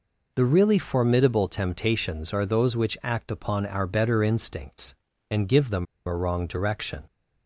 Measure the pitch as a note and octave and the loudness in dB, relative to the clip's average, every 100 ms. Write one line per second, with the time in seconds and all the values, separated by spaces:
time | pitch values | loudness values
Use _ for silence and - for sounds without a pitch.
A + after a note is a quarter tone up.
0 | _ _ _ - B2 E3+ G#3 G#3 - C3 | _ _ _ 0 4 4 4 2 2 0
1 | A#2+ A#2+ C3+ A2 F#2+ - F#2 F2 A2 A2+ | 4 4 4 2 -2 -2 -4 -2 0 0
2 | - D#2+ D#2 G2+ G2+ A2 B2 A#2 A2+ - | -2 -6 -4 -4 0 2 2 0 -2 -4
3 | B2 A#2 - G#2+ - G2+ G2+ G2 F#2+ G#2+ | -6 -6 -6 -8 -2 -2 -2 -4 -2 0
4 | A2+ A2+ G#2+ A2+ - - D#2 - - - | 2 2 2 2 -2 -6 -10 -14 -14 -14
5 | _ _ _ G#2+ G2 C3+ C3+ F#2+ F2 _ | _ _ _ -2 4 2 2 -4 -4 _
6 | F2 F2 F2+ F2 E2+ F2 G2+ G#2+ - D2 | -6 -2 -2 -2 -2 -2 -4 -4 -8 -10
7 | - _ _ _ | -14 _ _ _